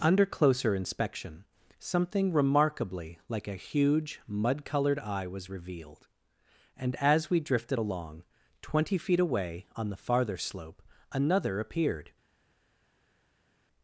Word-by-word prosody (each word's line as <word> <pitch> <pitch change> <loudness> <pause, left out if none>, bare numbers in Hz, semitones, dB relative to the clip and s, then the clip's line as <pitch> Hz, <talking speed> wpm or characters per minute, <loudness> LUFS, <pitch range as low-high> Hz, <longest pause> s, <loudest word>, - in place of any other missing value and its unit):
Under 185 +5 +7
closer 130 - +3
inspection 95 -2 -4 0.3
something 185 +2 0
remarkably 135 - +2
like 110 -3 -5
a 100 - -4
huge, 150 +8 +1
mud 115 +7 -1
colored 145 -1 +1
eye 100 -8 -4
was 95 0 -9
revealed! 85 -5 -11 0.7
And 125 -1 -2
as 155 +3 +4
we 175 - +5
drifted 130 -4 -1
along, 90 -7 -4 0.4
twenty 155 +5 +1
feet 175 +2 +2
away 95 - -1
on 110 -2 -3
the 100 - -9
farther 120 -6 +1
slope, 80 -1 -7 0.3
another 140 - +2
appeared! 145 - -2
125 Hz, 115 wpm, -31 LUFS, 95-155 Hz, 0.7 s, Under